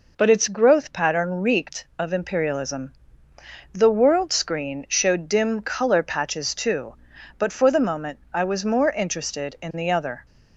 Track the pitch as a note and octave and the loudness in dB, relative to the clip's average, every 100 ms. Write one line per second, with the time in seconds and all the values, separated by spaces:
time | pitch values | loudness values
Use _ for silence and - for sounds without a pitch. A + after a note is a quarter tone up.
0 | _ - G#3+ A3 - G3+ A#3 D4+ - F3 | _ 0 4 4 2 4 6 6 2 -2
1 | E3 E3 F3 F3+ G#3 A3 - - - - | 0 0 -2 -2 0 0 -2 -16 -16 -8
2 | E3+ F3+ F3 F#3 D3+ C#3 C3+ C#3 C3 - | -4 -4 -4 -2 -2 -4 -6 -8 -10 -16
3 | - - _ - - - - F#3 A3+ G#3+ | -20 -20 _ -20 -20 -20 -18 2 4 6
4 | C4 E4+ F#4+ - - D#3+ C#3+ C#3 - - | 4 4 0 -4 -2 -4 -4 -8 -4 0
5 | F#3+ F3+ D#3 G#3 A3 A3 - - B3+ F3+ | 2 0 0 0 0 -2 -6 -4 2 2
6 | D#3+ D3+ D3 D#3 C#3+ - A#3 D#3+ A2+ - | 2 -4 -4 -6 -6 -4 -4 -4 -8 -18
7 | - - - _ G#3+ - C4 D4 G#3+ D#3 | -20 -20 -20 _ -4 4 4 4 0 -2
8 | D3+ C#3+ _ E3+ F#3 G3 G#3 A#3 D4 - | -6 -10 _ -4 -2 -2 -2 0 0 0
9 | F#3 E3+ - D3 C#3+ - E3 E3 E3+ F3 | -4 -6 -8 -8 -10 -10 -12 -6 -2 -2
10 | C#3+ A#2+ - _ _ | -2 -10 -16 _ _